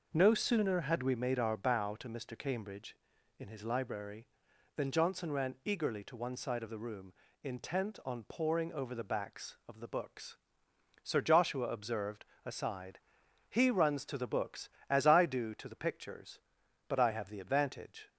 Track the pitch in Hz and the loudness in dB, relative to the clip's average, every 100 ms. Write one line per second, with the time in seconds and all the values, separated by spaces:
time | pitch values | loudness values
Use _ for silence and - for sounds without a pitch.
0 | _ 156 196 226 - 233 196 180 143 160 | _ 6 6 6 4 2 4 2 2 2
1 | 127 120 123 127 113 107 127 117 104 107 | 2 2 2 2 2 2 2 2 0 -4
2 | 117 113 - 113 139 120 101 98 - - | -8 -8 -8 -6 -4 -4 -4 -10 -12 -20
3 | _ _ _ _ 107 107 107 123 120 107 | _ _ _ _ -12 -8 -2 -2 -2 -6
4 | 104 107 - _ _ _ _ - 139 160 | -8 -12 -16 _ _ _ _ -4 -2 2
5 | 170 185 165 143 131 131 - 196 151 107 | 0 0 -4 -2 -2 -4 -6 -2 -2 -4
6 | 101 117 120 127 - 120 110 110 117 104 | -8 -6 -6 -4 -4 -4 -4 -6 -6 -8
7 | 95 _ _ _ 139 123 - 185 202 214 | -12 _ _ _ -8 -8 -2 -2 -2 -6
8 | 135 120 110 - 156 165 165 160 127 117 | -6 -6 -8 -4 0 0 -2 -4 -6 -6
9 | 101 110 98 - - - - 110 113 131 | -2 -2 -4 -10 -16 -16 -18 -12 -6 -6
10 | 120 - - - _ _ _ _ _ _ | -6 -14 -16 -18 _ _ _ _ _ _
11 | - 151 117 160 175 139 120 113 104 113 | -2 0 6 6 6 -2 -2 -4 -2 -2
12 | 101 104 - _ - - 131 95 92 - | -2 -6 -16 _ -10 -4 -4 -4 -10 -14
13 | _ _ _ _ _ 233 254 202 151 143 | _ _ _ _ _ 2 2 4 2 2
14 | - 131 120 131 - - - _ - 139 | -4 -6 -2 0 -2 -6 -16 _ 0 4
15 | 143 165 170 127 113 107 117 104 165 - | 8 8 6 0 -2 -6 -12 -4 -4 -4
16 | - 92 - - _ _ _ _ _ 127 | -12 -10 -14 -20 _ _ _ _ _ 4
17 | 120 110 98 104 92 139 143 - - - | 4 2 -6 -8 0 2 2 -4 -14 -16
18 | - | -20